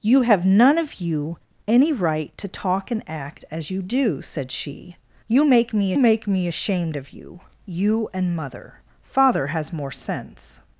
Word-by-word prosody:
"You 250 +5 +5
have 210 -7 +4
none 235 +11 +6
of 325 -3 -2
you 165 -2 -4 0.3
any 260 +8 +5
right 160 - -2
to 200 - -6
talk 190 0 -3
and 225 -2 -2
act 155 -2 -9
as 160 -1 -6
you 190 +1 -3
do," 215 - 0
said 135 -3 -7
she. 170 +4 -6 0.3
"You 260 +7 +4
make 240 -5 +4
me 200 -3 +1
make 225 -4 +3
me 185 -3 0
ashamed 170 -2 -2
of 135 -1 -8
you, 175 - -17 0.2
you 210 +5 -1
and 180 -2 -1
mother; 135 -6 -9 0.3
father 265 - +2
has 160 +1 -4
more 140 -4 -5
sense. - - -8
185 Hz, 170 wpm, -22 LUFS, 160-230 Hz, 0.3 s, none